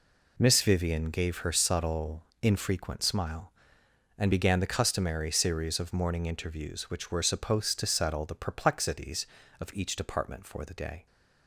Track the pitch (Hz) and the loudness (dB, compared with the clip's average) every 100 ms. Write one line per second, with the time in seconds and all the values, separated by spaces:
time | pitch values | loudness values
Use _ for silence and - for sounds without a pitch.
0 | _ _ _ - 120 - - 92 87 80 | _ _ _ 4 6 6 6 4 4 0
1 | 80 85 87 85 87 - - 87 80 80 | 0 0 0 0 -2 2 2 2 2 -2
2 | 78 80 - _ 117 98 - 92 - - | -4 -8 -14 _ 2 4 2 -2 -4 -4
3 | - 104 82 80 - _ _ _ _ _ | -2 0 -2 -6 -12 _ _ _ _ _
4 | _ - 101 92 95 92 92 - 117 - | _ -2 2 4 4 4 2 2 0 2
5 | 90 80 78 - 92 80 80 - 85 90 | 0 0 0 0 2 0 -2 -4 -2 0
6 | 87 85 85 82 - 78 78 85 - 85 | 0 0 -2 -4 -6 -6 -8 -8 -8 -8
7 | - 87 - - - 107 - - 104 - | -4 -2 0 -2 0 0 0 -2 -2 0
8 | 82 76 78 - - - 156 - - - | 0 0 -6 -6 -8 0 0 2 -4 -4
9 | - 73 - - - - 85 101 87 - | -6 -8 -8 -14 -20 -12 -10 -6 -4 -4
10 | 90 - - - - - 76 - 76 80 | -4 -4 -4 -10 -10 -10 -10 -8 -8 -10
11 | _ _ _ _ | _ _ _ _